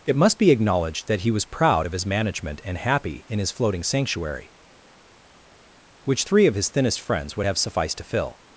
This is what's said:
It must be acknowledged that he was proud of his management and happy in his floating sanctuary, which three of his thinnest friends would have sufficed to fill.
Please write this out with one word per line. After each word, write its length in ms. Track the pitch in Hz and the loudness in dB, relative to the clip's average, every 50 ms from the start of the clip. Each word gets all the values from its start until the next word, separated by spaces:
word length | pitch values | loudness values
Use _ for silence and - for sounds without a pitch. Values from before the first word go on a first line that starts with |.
| _ | _
It 120 | - 135 | 0 2
must 240 | 139 170 214 - - | 4 4 4 4 4
be 100 | 220 180 | 6 6
acknowledged 580 | 139 110 110 104 92 90 82 82 78 - - | 6 6 4 2 2 2 0 -2 -4 -8 -4
that 140 | - 110 98 | -2 -4 0
he 80 | 90 117 | 0 0
was 160 | 110 104 - | 0 0 -2
proud 420 | - - - 160 160 113 80 78 | -6 -2 0 2 2 2 2 0
of 60 | 82 | -2
his 140 | 87 90 87 | -4 -4 -2
management 560 | 98 95 104 110 104 87 - - 78 73 - - | -2 -2 0 -2 -2 -4 -6 -8 -8 -8 -8 -8
and 140 | 95 90 | -8 -8
happy 480 | 85 - 120 139 143 - 90 71 - - | -4 -2 -2 -2 -2 -2 -6 -10 -10 -10
in 120 | - 113 104 | -6 -4 -4
his 120 | 98 - | -4 -4
floating 320 | - - 123 107 95 85 82 | -4 -2 -2 -2 -2 -2 -4
sanctuary, 680 | - - 135 139 - - 110 85 76 71 64 - - - - - - - - - - - - - - - - - - - - - - - - - - - - - - - - - | -2 -2 -2 -2 -2 -4 -4 -4 -6 -6 -8 -12 -18 -20 -20 -20 -20 -20 -20 -20 -20 -20 -20 -20 -20 -20 -20 -20 -20 -20 -20 -20 -20 -20 -20 -20 -20 -20 -20 -20 -20 -20 -8 -2
which 200 | 139 135 - | -2 -2 -2
three 240 | - - 190 208 208 | 0 2 4 6 6
of 80 | 165 101 | 6 4
his 140 | 104 95 - | 0 -4 0
thinnest 300 | - 143 131 117 - - | 0 2 2 2 0 -4
friends 380 | - - 113 80 71 76 - | -2 -2 -2 -2 -2 -6 -4
would 100 | 104 101 | -2 -2
have 140 | 98 95 - | -2 0 -2
sufficed 400 | - - - - 80 - - - | -4 -2 -2 -2 -2 -2 -4 -8
to 40 | - | -8
fill. 380 | - - 107 78 64 - - - - - | -4 -2 -2 -2 -2 -8 -14 -20 -20 -20